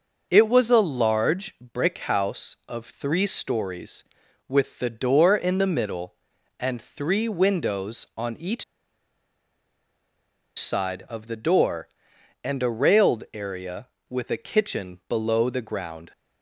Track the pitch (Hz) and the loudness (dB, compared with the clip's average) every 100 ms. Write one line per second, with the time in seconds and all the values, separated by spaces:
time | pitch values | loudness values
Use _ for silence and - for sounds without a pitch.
0 | _ _ _ 185 220 247 240 233 185 127 | _ _ _ 6 8 4 6 4 4 2
1 | 110 110 117 185 - _ 123 123 165 - | 2 4 0 0 -6 _ -12 -2 -2 -2
2 | - 104 98 120 - - - 120 - - | -2 0 0 -4 -8 -10 -10 -10 -10 -8
3 | 139 175 196 - - 117 98 90 90 - | -2 0 2 0 0 -2 -4 -8 -10 -16
4 | _ _ _ _ _ 135 131 - 123 113 | _ _ _ _ _ 0 0 -4 -6 -2
5 | 127 139 175 202 180 190 196 147 104 90 | 2 4 4 4 0 0 0 0 -2 -4
6 | 90 _ _ _ _ _ 127 120 - - | -8 _ _ _ _ _ -4 -4 -12 -8
7 | 147 202 226 175 190 185 113 101 98 120 | -2 0 -2 2 2 2 0 -2 -4 -6
8 | - - 120 117 170 226 - _ _ _ | -8 -6 -6 -6 -6 -6 -8 _ _ _
9 | _ _ _ _ _ _ _ _ _ _ | _ _ _ _ _ _ _ _ _ _
10 | _ _ _ _ _ - - 107 95 92 | _ _ _ _ _ -4 -2 0 -2 -6
11 | - 113 113 113 147 180 113 85 - _ | -8 -12 -8 -4 2 2 2 -2 -10 _
12 | _ _ _ _ 131 139 123 113 147 208 | _ _ _ _ -6 -2 -2 2 4 6
13 | 185 113 - 107 101 92 92 90 123 _ | 4 2 -6 -8 -6 -6 -6 -8 -12 _
14 | _ 123 120 117 - 214 208 113 92 90 | _ -6 -4 -6 0 -2 0 -6 -8 -14
15 | _ 113 110 113 120 123 110 104 87 82 | _ -2 0 2 2 -2 -6 -6 -6 -10
16 | 82 _ _ _ | -16 _ _ _